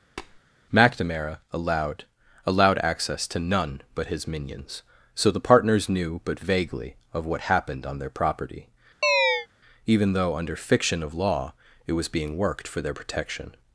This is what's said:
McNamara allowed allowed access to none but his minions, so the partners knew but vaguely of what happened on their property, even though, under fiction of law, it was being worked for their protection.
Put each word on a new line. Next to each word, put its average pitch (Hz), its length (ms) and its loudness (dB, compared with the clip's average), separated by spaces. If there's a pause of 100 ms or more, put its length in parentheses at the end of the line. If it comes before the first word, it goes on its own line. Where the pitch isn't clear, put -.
(720)
McNamara 85 640 2 (140)
allowed 80 540 -2 (400)
allowed 95 340 6
access - 480 -4
to - 120 -4
none 85 420 -2 (140)
but - 120 -4
his 82 200 -6
minions, 73 560 -10 (320)
so - 160 4
the 92 80 -2
partners 107 500 6
knew 87 360 -2
but 78 140 -4
vaguely 85 580 -2 (140)
of 82 140 -4
what 82 160 -4
happened 71 460 0
on 69 100 -6
their 67 120 -8
property, - 600 -4 (1160)
even 104 260 4
though, 90 240 0
under 80 200 -4
fiction - 460 0
of 78 120 -8
law, 80 380 -2 (340)
it 85 60 -2
was 82 160 -2
being 76 280 -4
worked 90 300 -2
for - 140 -6
their 73 140 -4
protection. - 640 -8 (180)